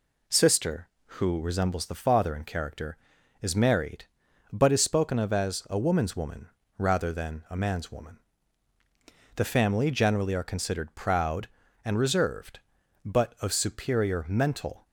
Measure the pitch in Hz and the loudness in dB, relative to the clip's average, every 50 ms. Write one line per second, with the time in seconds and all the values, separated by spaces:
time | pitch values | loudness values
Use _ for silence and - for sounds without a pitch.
0 | _ _ _ _ _ _ - - 165 160 - - - 85 76 82 - _ _ _ | _ _ _ _ _ _ 2 4 6 6 4 4 0 -4 -6 -6 -12 _ _ _
1 | _ _ - - 101 92 85 82 78 85 87 98 92 92 87 85 - - 87 - | _ _ -6 -2 0 0 0 0 -2 -2 0 0 0 0 0 -4 -6 -8 -10 -2
2 | - 127 123 113 101 85 76 76 78 - - 87 76 71 - - 80 76 80 _ | 2 4 4 4 2 0 -4 -6 -10 -6 -6 -4 -4 -4 -8 -10 -10 -10 -10 _
3 | _ _ _ _ _ _ _ _ - 95 80 104 117 127 120 87 76 - - - | _ _ _ _ _ _ _ _ -6 -2 2 4 4 4 4 2 0 -4 -10 -16
4 | - _ _ _ _ _ _ _ _ _ - 104 139 139 139 131 - - - 160 | -20 _ _ _ _ _ _ _ _ _ 2 4 4 4 6 4 2 2 2 0
5 | 160 - 131 120 110 101 107 101 98 95 90 - - - 98 101 117 165 180 175 | 0 2 0 -2 0 2 0 0 0 0 -4 -6 -8 -4 -4 0 0 2 2 2
6 | 117 90 - 90 80 71 - - - - _ _ _ _ _ - 98 95 95 90 | 0 0 -2 -6 -8 -8 -8 -14 -18 -20 _ _ _ _ _ -2 0 2 2 2
7 | 87 85 82 85 80 80 78 78 - _ 90 92 101 101 95 85 80 - - - | 0 -4 -4 -4 -6 -6 -8 -10 -10 _ -4 -2 0 0 0 -2 -4 -8 -14 -14
8 | 76 76 87 _ _ _ _ _ _ _ _ _ _ _ _ _ _ _ _ _ | -14 -16 -20 _ _ _ _ _ _ _ _ _ _ _ _ _ _ _ _ _
9 | _ - _ _ _ _ - - 120 - - 131 110 104 101 104 135 156 135 - | _ -20 _ _ _ _ -4 -4 -4 0 2 2 2 4 2 2 2 0 2 4
10 | 113 107 107 101 98 95 95 90 87 - - 87 - - 95 82 78 - _ - | 4 4 4 2 0 0 -2 -2 -4 -4 -6 -6 -4 -4 -4 -4 -4 -8 _ -6
11 | - 101 92 87 82 80 78 85 107 - _ _ _ _ _ _ _ 113 101 107 | -2 0 2 2 2 0 -2 -4 -6 -10 _ _ _ _ _ _ _ -2 0 2
12 | 131 135 156 185 156 82 60 50 - - - - _ _ _ _ _ _ _ _ | 2 2 2 2 0 0 -2 -8 -14 -18 -20 -20 _ _ _ _ _ _ _ _
13 | _ 104 98 120 117 - - _ - 101 - - - 101 - - - - 127 117 | _ 0 2 2 2 2 -4 _ -4 -2 -2 0 -2 -2 -4 -6 -4 0 0 2
14 | 107 98 92 87 76 80 95 113 135 147 139 - - 76 - - _ _ | 2 2 0 -2 -2 -2 0 2 2 0 0 -4 -6 -8 -8 -10 _ _